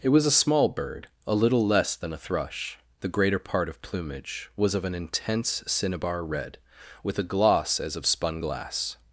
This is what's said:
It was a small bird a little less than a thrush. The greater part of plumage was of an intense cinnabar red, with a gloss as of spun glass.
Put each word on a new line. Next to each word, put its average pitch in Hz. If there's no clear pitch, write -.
It 135
was 151
a 151
small 147
bird -
a 107
little 113
less 101
than 82
a 78
thrush. -
The 107
greater 98
part 90
of -
plumage 73
was 101
of 95
an 92
intense 110
cinnabar 87
red, 76
with 98
a 98
gloss 95
as 78
of 80
spun 82
glass. -